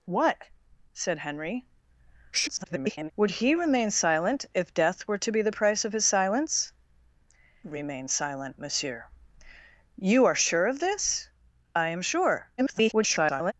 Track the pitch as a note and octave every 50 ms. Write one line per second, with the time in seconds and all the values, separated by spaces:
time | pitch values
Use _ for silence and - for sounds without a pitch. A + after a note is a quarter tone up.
0 | _ - F3 A3 D#4 D4+ - - - - - _ _ _ - _ - - _ -
1 | - F#3+ E3+ D3+ C#3+ D3 D3 D3 D#3 E3 A3+ B3+ - _ _ _ _ _ _ _
2 | - - - - - - - - - D#4 - - F#3 - E3 C3+ C3 - - D3+
3 | D#3 D#3 _ - G#3 G3+ E3+ - A3 C4 D#4 E4+ F4 D#4 C4 B3 A3+ G#3 G3 -
4 | - E3 D#3+ D#3 E3+ G#3 C4+ C#4 - - - F#3 F3 - _ F3+ D#3+ E3+ F#3 -
5 | - - G#3 G3 - A#3 G#3+ A3 G#3 G#3+ G3+ - G#3+ G#3 G#3 G3+ - G#3+ G3+ A3
6 | G#3+ - A3 F#3+ F#3+ F#3+ G#3 C4 D#4 D#4+ - - - - _ _ _ _ _ _
7 | _ _ _ _ _ _ _ _ - _ _ _ - E3+ D3 D3 D3 C#3+ C#3+ C3
8 | C3 C3 - - D3+ C#3+ C#3 C3+ C3+ C3 C3 - D3 C#3+ - - - C#3 A#2+ A2+
9 | - - - - - - - - - - - - - - - _ _ _ _ -
10 | F#3+ F#3+ A3+ C4 B3 F#3 D3+ - - - F3+ E3 F3+ A3+ C4+ C#4 E4+ F#4 G#4 G4+
11 | - - - - - - _ _ _ _ _ _ _ _ _ E3+ E3 E3 E3 F3
12 | F3+ - - E4+ F#4 B3 E3 - - _ _ - C4 C4+ - - A3 A3 - A3
13 | G#3+ - - - D#3 D3+ C#3 C3+ D#3+ G3 -